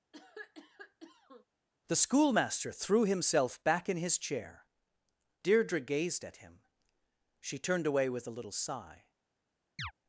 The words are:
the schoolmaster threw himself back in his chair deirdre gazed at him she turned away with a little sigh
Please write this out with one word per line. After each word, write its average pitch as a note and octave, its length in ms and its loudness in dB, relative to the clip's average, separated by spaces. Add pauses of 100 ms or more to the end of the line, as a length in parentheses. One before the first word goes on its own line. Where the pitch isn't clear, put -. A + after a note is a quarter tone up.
(1900)
the E3 100 0
schoolmaster G#3+ 760 4
threw A3 320 2
himself E3 580 2
back E3+ 280 0
in F3 80 -2
his E3+ 180 0
chair - 480 -8 (800)
deirdre F3+ 380 2
gazed C#3+ 440 -4
at F2 120 -16
him F2+ 240 -20 (800)
she - 180 -10
turned F3+ 260 -2
away C#3 240 2
with B2 180 -6
a A#2 80 -10
little A2 160 -10
sigh F#2+ 540 -10 (1040)